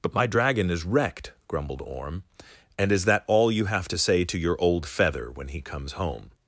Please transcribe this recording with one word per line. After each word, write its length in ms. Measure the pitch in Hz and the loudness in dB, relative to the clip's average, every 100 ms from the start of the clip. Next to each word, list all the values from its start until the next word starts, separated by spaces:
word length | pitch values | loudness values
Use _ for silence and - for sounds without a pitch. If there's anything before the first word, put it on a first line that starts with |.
But 120 | - | 0
my 140 | 127 123 | 2 2
dragon 420 | 117 131 120 90 | 2 2 2 0
is 140 | 85 | 0
wrecked," 500 | 82 131 110 - - _ - | 2 2 0 -4 -18 _ -6
grumbled 340 | 80 73 67 | -4 -4 -8
Orm." 420 | 65 65 69 87 - - - - _ - | -8 -8 -8 -8 -12 -20 -20 -20 _ -2
And 140 | 98 | 2
is 140 | 101 | 4
that 180 | 98 104 - | 4 2 4
all 240 | 107 117 | 4 4
you 140 | 110 | 2
have 240 | 101 101 90 | 0 -2 -4
to 100 | 85 | -2
say 260 | - 90 | 2 2
to 140 | 90 90 | 2 -2
your 200 | 82 85 | -2 2
old 240 | 87 87 | 2 2
feather 440 | 71 - 87 65 58 | -2 0 0 0 -10
when 180 | 64 67 | -10 -10
he 120 | 76 | -10
comes 320 | - 73 69 | -10 -10 -10
home? 380 | - 87 57 50 _ | -6 -6 -6 -14 _